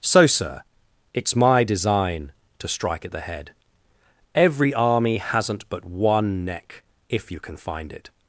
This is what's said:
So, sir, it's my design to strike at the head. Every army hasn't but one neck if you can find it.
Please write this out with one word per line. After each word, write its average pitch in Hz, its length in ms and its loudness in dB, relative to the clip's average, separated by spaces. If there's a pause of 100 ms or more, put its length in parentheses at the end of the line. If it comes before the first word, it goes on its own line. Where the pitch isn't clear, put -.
So, 180 220 8
sir, 69 380 -2 (500)
it's - 220 -4
my 123 280 6
design 95 680 -2 (260)
to - 100 -12
strike - 380 -6
at 87 60 -10
the 80 80 -8
head. 80 320 -12 (840)
Every 147 400 2
army 117 440 2
hasn't 107 520 -4
but 90 160 -10
one 101 580 0
neck 90 380 -10 (280)
if - 200 -6
you 85 80 -10
can 78 200 -16
find 78 340 -10
it. - 180 -18 (200)